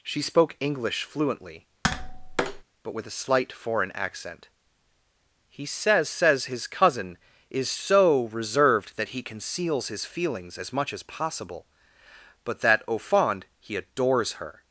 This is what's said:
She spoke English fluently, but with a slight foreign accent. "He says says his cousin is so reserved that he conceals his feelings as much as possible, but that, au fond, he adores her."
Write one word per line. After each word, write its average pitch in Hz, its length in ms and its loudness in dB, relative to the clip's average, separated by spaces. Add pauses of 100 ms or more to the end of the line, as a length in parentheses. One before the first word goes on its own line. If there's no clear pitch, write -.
She - 180 -6
spoke 165 380 2
English 135 440 -4
fluently, 104 640 -6 (1160)
but 110 120 -10
with 110 140 -8
a - 140 -8
slight 131 320 2
foreign 107 400 -2
accent. 92 560 -8 (1000)
"He 143 160 -12
says 185 420 2
says 151 360 4
his 127 240 -6
cousin 117 500 0 (320)
is 131 200 -2
so 170 560 4
reserved 113 680 2
that 107 140 -4
he 127 120 -8
conceals 139 680 -4
his 104 180 -6
feelings 110 520 -6
as 92 140 -8
much 135 220 -4
as 98 80 -10
possible, 104 640 -8 (760)
but 117 180 -6
that, 110 260 6
au 110 100 0
fond, 113 480 2 (140)
he - 160 -8
adores 127 580 0
her." - 260 -12 (100)